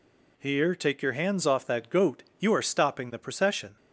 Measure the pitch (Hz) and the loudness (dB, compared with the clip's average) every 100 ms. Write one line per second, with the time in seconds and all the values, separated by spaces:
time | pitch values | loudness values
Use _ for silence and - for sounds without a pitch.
0 | _ _ _ _ 139 139 165 180 147 135 | _ _ _ _ -4 0 0 0 -2 0
1 | 139 127 180 196 156 131 - 117 - 175 | -4 -2 -2 0 2 2 0 -4 0 2
2 | 185 120 - _ 208 170 - - 147 - | 2 0 -20 _ 0 2 0 2 0 0
3 | 123 117 - - 190 - 101 - _ | -10 -10 -10 0 0 0 -10 -20 _